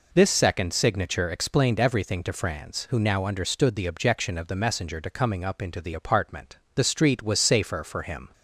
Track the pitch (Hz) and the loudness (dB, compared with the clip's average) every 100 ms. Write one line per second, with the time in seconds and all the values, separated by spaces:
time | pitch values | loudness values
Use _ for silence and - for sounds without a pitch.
0 | _ 170 196 - 104 - 90 - 120 98 | _ 4 6 6 2 2 -2 2 0 0
1 | 87 - 87 87 - 147 131 104 127 113 | -2 -2 -2 -2 0 2 2 4 2 2
2 | - 90 87 - 92 76 - - - 123 | -2 -4 -4 -4 -4 -4 -8 -10 -4 0
3 | 107 98 95 95 87 - 135 104 87 85 | 2 2 -2 -4 -4 2 2 2 -4 0
4 | 123 117 - 85 82 95 117 - 85 80 | 0 0 -2 -6 -4 -2 0 -2 -6 -8
5 | 87 - 123 95 92 - 95 90 82 82 | -8 -2 -2 -2 -4 -6 -8 -6 -8 -8
6 | - 107 85 76 - - _ - 127 - | 0 0 0 -10 -16 -20 _ -2 0 2
7 | 156 127 107 101 - 117 98 82 76 87 | 2 2 0 0 4 2 2 -6 -6 -8
8 | 85 71 64 _ | -6 -10 -12 _